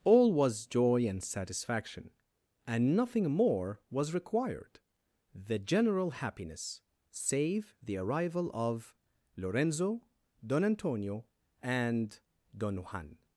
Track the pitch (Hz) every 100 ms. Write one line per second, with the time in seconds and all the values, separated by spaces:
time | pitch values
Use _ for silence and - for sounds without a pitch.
0 | - 240 240 156 135 107 - 120 123 123
1 | 117 98 - 101 95 90 - 113 - -
2 | - _ _ _ _ _ - 117 123 185
3 | 247 226 170 156 233 104 92 104 _ 127
4 | 151 170 - 220 254 71 - - _ _
5 | _ _ _ 95 98 110 98 190 233 190
6 | 185 135 120 - 82 78 - - _ _
7 | _ - - 135 156 208 208 _ - 95
8 | 95 147 175 170 175 113 117 117 - _
9 | _ _ _ - 92 110 160 151 185 233
10 | _ _ _ _ 113 143 202 208 175 113
11 | 101 107 - _ _ _ 123 127 120 117
12 | 107 - _ _ _ 101 107 95 90 95
13 | 78 80 _